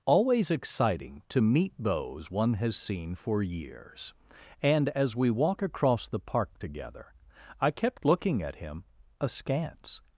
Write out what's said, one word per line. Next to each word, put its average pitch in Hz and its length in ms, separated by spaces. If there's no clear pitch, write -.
Always 226 440
exciting 85 800
to 131 120
meet 135 360
those 78 540
one 110 240
has 107 200
seen 87 380
for 104 300
years; 76 680
and 143 280
as 139 260
we 123 140
walk 143 320
across 139 460
the 107 120
Park - 400
together 73 560
I 147 120
kept - 340
looking 156 360
at 71 160
him 80 280
askance. - 840